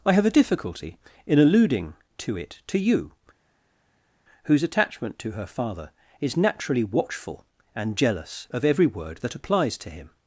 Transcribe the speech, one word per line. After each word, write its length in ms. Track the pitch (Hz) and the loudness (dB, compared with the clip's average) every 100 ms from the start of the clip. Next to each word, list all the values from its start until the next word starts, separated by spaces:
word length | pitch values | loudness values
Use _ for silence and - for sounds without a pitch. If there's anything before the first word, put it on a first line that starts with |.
I 80 | - | 4
have 120 | 185 | 4
a 60 | 208 | 4
difficulty 640 | 302 - 180 90 82 80 - - _ | 4 4 -2 -4 -10 -12 -14 -20 _
in 140 | - 147 | 2 6
alluding 540 | 147 214 214 110 80 - _ - | 8 6 4 2 -4 -12 _ -12
to 180 | - 98 | -6 -6
it 240 | 76 - - | -8 -16 -4
to 100 | 196 | -2
you, 360 | 202 190 76 _ _ _ _ _ _ _ _ _ _ _ _ _ | 2 0 -2 _ _ _ _ _ _ _ _ _ _ _ _ _
whose 180 | - 147 | 2 2
attachment 560 | 165 214 - - 120 - | 4 0 -2 -4 -10 -8
to 120 | 113 | -10
her 140 | 107 | -8
father 460 | 101 - 117 87 78 _ _ _ | -8 -6 -6 -6 -12 _ _ _
is 140 | 143 | -4
naturally 480 | 165 208 - - 127 | 0 0 -2 -2 0
watchful 640 | 104 101 - - - - _ _ _ | 2 0 -2 -8 -12 -14 _ _ _
and 220 | 110 107 104 | -8 -6 0
jealous 500 | 131 92 - - - | 0 0 -8 -16 -10
of 140 | 123 | -2
every 220 | 147 143 160 | 0 4 2
word 320 | 95 80 80 | 2 -10 -8
that 140 | 120 | -8
applies 420 | 143 - 196 135 - | -8 -2 0 0 -4
to 120 | - | -12
him." 200 | 78 76 _ | -16 -18 _